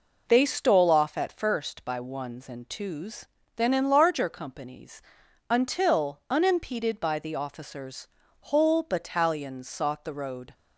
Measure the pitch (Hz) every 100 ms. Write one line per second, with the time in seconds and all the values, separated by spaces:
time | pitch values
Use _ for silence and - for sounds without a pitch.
0 | _ _ _ 233 277 - 262 190 175 156
1 | 151 - 139 - 214 175 - - - 123
2 | 123 135 127 120 131 120 120 - 202 147
3 | 196 - - _ _ - 240 262 269 277
4 | 339 349 180 - 147 - 127 127 - -
5 | _ _ _ _ _ 240 254 - 370 185
6 | 143 143 _ 285 370 359 - 240 226 220
7 | 160 156 156 151 143 - 151 147 135 -
8 | - _ _ _ - 294 311 320 320 175
9 | - 175 165 156 139 131 127 - 147 147
10 | - 143 139 127 127 - _